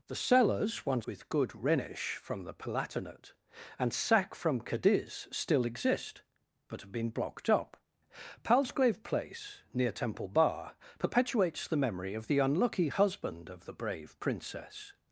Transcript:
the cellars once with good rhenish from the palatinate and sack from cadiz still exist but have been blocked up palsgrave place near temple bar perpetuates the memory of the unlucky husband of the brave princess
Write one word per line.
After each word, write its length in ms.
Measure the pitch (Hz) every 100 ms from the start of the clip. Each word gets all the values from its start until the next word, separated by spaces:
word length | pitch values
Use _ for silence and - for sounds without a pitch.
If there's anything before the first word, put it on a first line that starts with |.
| _
the 80 |
cellars 680 | 131 - 254 190 101 208 -
once 220 | - 127
with 280 | 113 101 -
good 260 | - 123
rhenish 640 | 104 123 156 82 92 - -
from 280 | - 104
the 80 | 87
palatinate 800 | - - 113 156 127 90 71 - _ _ - - -
and 140 | 123
sack 420 | - - 220 185
from 260 | - 165 127
cadiz 680 | - 110 190 220 - - -
still 340 | - - 147
exist 580 | 117 120 262 214 - - _ _ _ _ _
but 140 | -
have 100 | 98
been 180 | 117 113
blocked 400 | 120 95 - -
up 280 | 214 85 - _ _ _ - - -
palsgrave 600 | - 247 262 - 254 196
place 600 | - 127 80 - - - _
near 180 | 123 123
temple 380 | - 120 - 98
bar 480 | 113 147 80 82 - - -
perpetuates 680 | - 247 247 233 180 - -
the 100 | 151
memory 380 | 131 92 95
of 120 | 107 117
the 120 | 139
unlucky 500 | 135 156 233 - 160
husband 640 | - 202 - 107 85 85
of 160 | 90
the 80 | -
brave 460 | - 113 87 76 _
princess 760 | 147 101 - - - - - - _